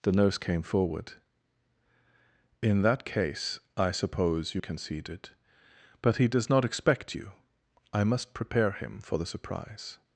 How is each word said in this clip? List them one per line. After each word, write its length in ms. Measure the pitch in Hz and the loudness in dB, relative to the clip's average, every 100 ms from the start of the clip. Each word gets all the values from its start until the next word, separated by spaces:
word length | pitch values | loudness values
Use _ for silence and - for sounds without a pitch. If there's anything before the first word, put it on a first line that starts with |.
The 80 | - | 4
nurse 260 | 95 101 - | 4 4 2
came 260 | - 85 | -2 -2
forward. 500 | 82 101 90 82 - - _ _ _ _ _ _ _ _ _ _ _ _ _ _ | 0 0 2 -2 -10 -20 _ _ _ _ _ _ _ _ _ _ _ _ _ _
"In 200 | 113 101 | 4 6
that 240 | 104 131 | 4 2
case 540 | - 110 82 - - - _ - | -2 -2 -2 -4 -10 -10 _ -2
I 140 | 92 | 0
suppose 640 | 92 98 - 87 82 82 | 0 -4 2 2 2 -2
you 60 | 92 | -6
conceded. 720 | - 80 - 78 - 85 - _ _ _ _ _ - _ | -6 -8 -6 -8 -8 -14 -16 _ _ _ _ _ -20 _
"But 160 | 120 - | 0 4
he 120 | 123 | 4
does 200 | 123 113 | 2 4
not 160 | 135 | 2
expect 520 | 120 - - 131 - | 2 0 2 2 -2
you. 180 | - 98 - _ _ _ _ _ | -10 -12 -18 _ _ _ _ _
I 120 | 104 | 0
must 300 | 104 123 - | 2 0 -6
prepare 380 | - 117 120 104 | -10 -2 2 2
him 280 | - - 104 | 0 -10 -12
for 180 | - 80 | -4 -4
the 80 | 85 | -2
surprise." 720 | - - 90 - 107 - - _ | -8 -8 -10 -10 -14 -16 -18 _